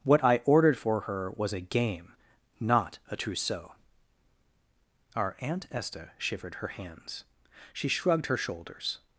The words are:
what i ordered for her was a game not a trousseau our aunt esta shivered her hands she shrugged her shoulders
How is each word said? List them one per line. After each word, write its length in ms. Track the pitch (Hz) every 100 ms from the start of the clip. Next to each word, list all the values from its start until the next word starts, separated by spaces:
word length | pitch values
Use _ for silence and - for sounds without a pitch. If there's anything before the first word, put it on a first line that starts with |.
what 200 | 131 151
i 180 | 127 123
ordered 320 | - 151 160 131
for 260 | 113 110
her 300 | - 98 92
was 200 | - 104
a 80 | 95
game 540 | 90 120 120 85 87 _ _ _ _ _
not 400 | 113 120 87 - _
a 60 | 107
trousseau 580 | - 90 - 92 85 - _ _ _ _ _ _ _ _ _ _ _ _ _ 117
our 200 | 98 -
aunt 260 | 127 180 -
esta 400 | 123 - - - -
shivered 380 | - 98 90 -
her 120 | 104
hands 580 | - 90 82 - - - _ _ - -
she 140 | - 143
shrugged 400 | - 180 165 -
her 100 | 127
shoulders 640 | - 85 - - - - _